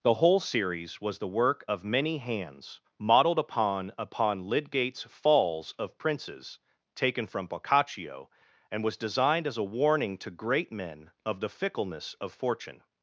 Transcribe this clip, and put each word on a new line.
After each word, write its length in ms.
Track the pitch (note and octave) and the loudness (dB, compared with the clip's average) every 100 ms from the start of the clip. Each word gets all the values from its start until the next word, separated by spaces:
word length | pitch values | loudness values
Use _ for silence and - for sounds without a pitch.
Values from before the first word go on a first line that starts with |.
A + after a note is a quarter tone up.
The 120 | A#2+ | 4
whole 240 | A2 E3+ F#3+ | 6 6 6
series 600 | - A#2 F#2+ F2 E2+ - | 2 0 0 -4 -8 -6
was 200 | G#2+ G2 | -6 -4
the 80 | G2 | -4
work 360 | G2+ B2 C#3+ - | 2 2 0 -4
of 160 | G2 | -4
many 360 | G2+ B2 D3+ D#3 | 0 0 0 -4
hands, 600 | A#2+ A2 E2 C#2 - - _ _ | -4 -6 -6 -12 -18 -20 _ _
modeled 400 | G#2+ A#2+ D#3 D#3 | 6 6 6 2
upon 540 | A#2+ - G#2+ G2 F#2+ - | 0 2 2 2 -6 -8
upon 460 | G#2+ - G#2+ G2 | -10 0 0 0
Lydgate's 580 | F#2 C3 C#3+ C#3 B2+ - | -2 -2 -2 -2 -2 -6
Falls 720 | - - D3+ D3 F2+ D#2+ D#2+ - | -18 0 4 6 4 -2 -8 -8
of 200 | G#2 _ | -8 _
Princes 640 | D#3+ D3+ - C#2 C2+ - _ _ _ | -4 -2 -6 -12 -16 -18 _ _ _
(taken 320 | - C3 B2+ G#2+ | -2 0 0 -4
from 200 | G#2 F#2+ | -4 -4
Boccaccio), 840 | E2+ - C#3+ - - D#2 C2+ C#2 _ _ _ _ | -8 2 2 2 -6 -12 -12 -16 _ _ _ _
and 140 | G#2+ | -2
was 100 | G#2+ | -2
designed 500 | - A2 A#2 C3+ E3 | -2 -4 2 2 2
as 120 | D3 A#2 | -2 -4
a 120 | G2 | -4
warning 480 | A2+ D3 D3+ A2 F#2+ | 2 4 4 0 -4
to 120 | G#2+ | -10
great 400 | F2 A2 C3+ - | -8 -2 -2 -2
men 400 | G#2+ F2 D2+ D#2 _ | -8 -8 -10 -18 _
of 160 | A2 F#2+ | -6 -4
the 80 | G#2 | -6
fickleness 640 | - G3 B2 F#2+ D#2+ - - | -4 -6 -4 -4 -6 -12 -10
of 100 | G2 | -10
fortune. 520 | - B2+ A#2 - A#1+ _ _ | -4 -4 -4 -8 -16 _ _